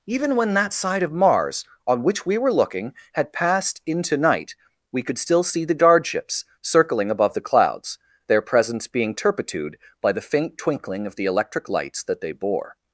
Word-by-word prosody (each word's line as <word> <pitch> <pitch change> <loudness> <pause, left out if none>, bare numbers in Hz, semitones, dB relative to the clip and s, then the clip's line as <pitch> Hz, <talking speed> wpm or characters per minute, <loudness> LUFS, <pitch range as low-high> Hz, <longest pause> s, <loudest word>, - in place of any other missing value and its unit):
Even 270 +5 -1
when 225 -4 +1
that 200 0 +2
side 190 -1 -1
of 170 - -2
Mars 180 +3 +2 0.2
on 125 -1 +1
which 200 - 0
we 195 +4 +1
were 260 +2 +2
looking - - 0 0.2
had - - -2
passed 185 +3 0
into 165 -1 -1
night, 160 +3 +1 0.4
we 125 0 -3
could 125 -1 -5
still 170 +1 +3
see 170 -2 -2
the 170 +1 0
guardships 170 - +4 0.2
circling 160 -11 +3
above 105 -1 +2
the - - -6
clouds, - - +2 0.3
their 105 - +4
presence 115 -1 +1
being 115 -4 -2
turpitude 75 - -3 0.2
by - - +3
the - - -6
faint 150 +2 -2
twinkling 105 - -4
of 95 - -10
the 100 - -4
electric 95 - -2
lights 70 -1 -3
that - - -5
they - - -5
bore. - - -5
165 Hz, 185 wpm, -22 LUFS, 115-195 Hz, 0.4 s, guardships